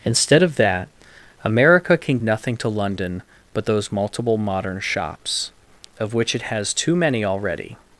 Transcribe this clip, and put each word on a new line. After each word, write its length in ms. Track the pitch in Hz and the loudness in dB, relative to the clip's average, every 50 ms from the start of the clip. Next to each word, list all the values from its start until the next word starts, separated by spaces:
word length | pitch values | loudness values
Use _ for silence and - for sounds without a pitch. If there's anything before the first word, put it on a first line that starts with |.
| - | -2
Instead 380 | 120 117 - - - 143 160 185 | 0 0 0 4 4 6 6 6
of 120 | 175 143 | 4 4
that, 320 | - 113 101 92 90 92 - _ _ - - - - - - _ _ - | 2 2 2 2 -2 -4 -8 _ _ -20 -20 -20 -20 -20 -20 _ _ -4
America 540 | 110 110 117 131 160 175 180 175 - 175 | 0 4 6 6 6 6 4 4 2 0
can 200 | - - - 135 120 | 2 2 -2 -2 0
nothing 340 | 117 110 107 110 - 127 117 | 2 0 0 0 -2 -4 -4
to 120 | - - 117 | -2 -4 -2
London 540 | 107 107 101 101 98 90 95 90 90 92 - _ - - _ _ _ | -2 0 -2 -2 -2 -4 -4 -4 -6 -8 -10 _ -20 -20 _ _ _
but 140 | 110 104 | -4 0
those 240 | - 107 107 101 - | 0 0 0 0 -2
multiple 460 | 110 101 101 104 - - 120 120 113 | -2 -2 -2 -2 -4 -4 0 0 0
modern 420 | 107 107 101 95 95 90 95 92 95 | 0 0 -2 -2 -2 -4 -4 -6 -6
shops, 720 | - - - 101 85 76 85 _ _ - - - - - _ _ _ _ - _ - _ _ - | -6 -4 -4 -4 -4 -6 -10 _ _ -6 -6 -6 -6 -10 _ _ _ _ -20 _ -20 _ _ -6
of 140 | 110 107 | -6 -2
which 220 | 113 113 113 - - | 0 -2 -2 0 -4
it 80 | 120 | -6
has 300 | - - 117 107 101 - | -6 -4 -4 -4 -4 -4
too 220 | - - - 160 170 | -4 -2 0 0 0
many 300 | 180 170 151 127 113 104 | 2 2 0 0 0 0
already. 540 | 98 98 98 101 95 82 - - - 117 - _ _ _ | -2 -2 -2 -2 -4 -4 -4 -8 -14 -14 -20 _ _ _